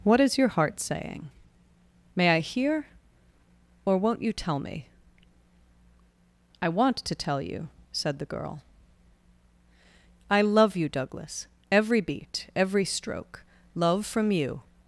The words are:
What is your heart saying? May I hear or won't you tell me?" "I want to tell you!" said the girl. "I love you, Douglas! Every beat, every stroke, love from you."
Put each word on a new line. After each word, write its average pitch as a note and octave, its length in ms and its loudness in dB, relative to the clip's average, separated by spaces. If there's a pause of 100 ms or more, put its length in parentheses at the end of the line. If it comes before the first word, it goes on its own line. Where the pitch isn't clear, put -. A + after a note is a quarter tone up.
What A3+ 160 6
is C#4 180 4
your C4 100 4
heart D#3+ 320 0
saying? - 500 -8 (840)
May F3+ 140 4
I E3 100 6
hear C#4+ 480 -2 (960)
or F#3+ 120 4
won't G#3+ 240 0
you A3 120 -2
tell D3 260 -4
me?" - 280 -10 (1700)
"I F3 80 0
want A3+ 280 2
to - 180 -6
tell C#3 260 -4
you!" A2 280 -8 (220)
said C#3+ 280 -4
the D3 60 -8
girl. D3+ 380 -8 (1700)
"I G3+ 120 4
love G#3 340 6
you, D#3+ 140 -2
Douglas! - 580 -8 (240)
Every G#3+ 300 4
beat, - 540 -8
every F#3+ 300 2
stroke, - 580 -10 (320)
love E3+ 300 2
from G#3+ 280 -2
you." C#3 320 -2 (240)